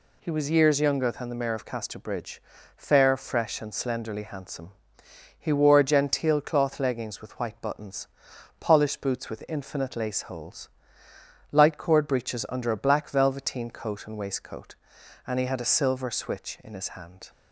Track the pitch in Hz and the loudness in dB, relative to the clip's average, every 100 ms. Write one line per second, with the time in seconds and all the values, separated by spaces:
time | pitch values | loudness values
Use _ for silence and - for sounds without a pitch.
0 | _ _ - 156 143 160 156 143 147 139 | _ _ -4 -4 2 4 4 4 2 2
1 | 127 - 123 120 117 110 - 120 - 98 | 0 -2 -8 -4 -2 -4 -6 -8 -6 -10
2 | 107 95 - - _ - - _ - 143 | -4 -4 -6 -16 _ -20 -20 _ 4 6
3 | 135 131 - 123 113 - 110 - 123 117 | 6 2 0 -2 -2 -8 -8 -6 -4 -4
4 | 113 107 101 95 92 - 87 - _ _ | -4 -6 -8 -12 -12 -14 -14 -18 _ _
5 | _ - - _ - 143 147 147 139 143 | _ -20 -20 _ -2 4 8 8 6 2
6 | 139 - 160 151 - 151 139 - 131 120 | 2 0 0 0 0 0 0 0 -2 -2
7 | 110 - 87 - 117 - 110 - 104 - | -6 -10 -14 -8 -8 -6 -8 -6 -10 -12
8 | - _ - - - _ - 156 147 - | -14 _ -20 -20 -20 _ 4 6 6 0
9 | 135 127 - - - 151 - 139 131 117 | -2 -4 -6 -10 -6 -8 -6 -6 -4 -4
10 | 110 - - 87 80 - - _ _ _ | -4 -6 -8 -10 -10 -14 -18 _ _ _
11 | - - - _ _ 147 151 156 - 156 | -20 -20 -20 _ _ 6 6 4 2 2
12 | 147 131 - 120 - 127 117 107 135 147 | 4 -2 0 -6 -6 -4 -2 0 2 2
13 | - 139 135 135 - 127 117 - 113 104 | 2 2 2 0 -8 -6 -8 -6 -6 -6
14 | - 107 98 - - 67 - - _ - | -8 -8 -6 -8 -10 -14 -14 -20 _ -20
15 | - - - 127 127 127 117 - 135 131 | -20 -18 -6 -4 -2 -2 -2 0 0 0
16 | 127 - - 101 - - 117 104 - - | -4 -6 -6 -6 -8 -14 -12 -10 -10 -12
17 | 85 92 - _ _ | -16 -18 -20 _ _